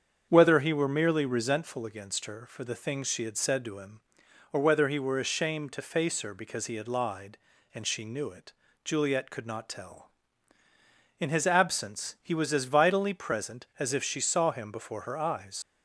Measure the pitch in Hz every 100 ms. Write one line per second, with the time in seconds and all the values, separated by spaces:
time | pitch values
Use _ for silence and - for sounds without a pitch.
0 | _ _ _ 170 165 156 151 147 139 143
1 | 165 156 139 123 117 147 156 135 113 107
2 | 98 - - 107 120 - 120 117 - 139
3 | 131 - 113 107 - 135 117 101 98 110
4 | _ _ _ - - 147 147 151 139 147
5 | 135 135 147 - 160 156 143 - - 165
6 | 165 - 107 92 113 117 - 113 110 123
7 | 117 95 98 107 _ _ _ 117 110 -
8 | 110 127 127 90 - _ _ _ - 156
9 | 143 135 - - 113 110 - - 90 82
10 | - _ _ _ _ _ _ _ _ _
11 | _ _ 156 160 180 175 185 - 104 107
12 | - - - 160 147 147 127 147 170 196
13 | 202 190 - 110 - 120 - - 135 131
14 | - 139 - 180 165 127 107 107 - 107
15 | 107 143 156 117 98 - - _